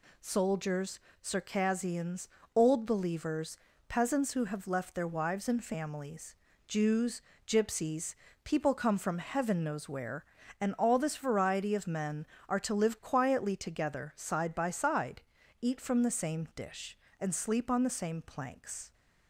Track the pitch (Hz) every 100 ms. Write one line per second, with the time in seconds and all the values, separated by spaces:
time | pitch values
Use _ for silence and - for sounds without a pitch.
0 | - - - 208 190 196 196 185 190 -
1 | - _ - 196 - 202 190 185 185 170
2 | 170 180 - - - 226 240 269 220 208
3 | 180 165 160 156 160 - _ _ _ 240
4 | 240 294 277 254 208 202 190 185 180 -
5 | 170 165 160 196 226 240 - 160 156 151
6 | 143 165 - - _ _ - 208 214 220
7 | 240 - - - - 220 214 - 156 160
8 | - - - _ - 302 285 262 240 202
9 | 202 175 - 277 233 180 156 151 - 139
10 | 113 143 - _ - - 202 - 226 247
11 | 294 - 269 208 190 196 208 208 175 160
12 | 151 151 156 - - 190 - 208 220 226
13 | - 254 262 262 202 190 - 165 151 143
14 | 147 - - 160 165 165 175 175 294 285
15 | 127 - _ _ - _ 240 269 - 240
16 | 240 - 160 160 165 - - - - -
17 | _ _ 196 - - 226 240 247 254 -
18 | 170 165 - - 131 - - - - _
19 | _ _